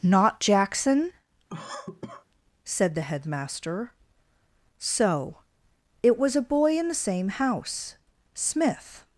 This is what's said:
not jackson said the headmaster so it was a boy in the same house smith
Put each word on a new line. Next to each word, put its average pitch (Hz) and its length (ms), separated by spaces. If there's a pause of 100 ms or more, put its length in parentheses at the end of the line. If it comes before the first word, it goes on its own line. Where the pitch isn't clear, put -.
not 190 380
jackson 269 720 (1500)
said 180 280
the 151 140
headmaster 151 840 (840)
so 170 600 (640)
it 240 160
was 262 180
a 285 60
boy 302 360
in 339 120
the - 160
same 185 240
house - 680 (380)
smith - 720 (120)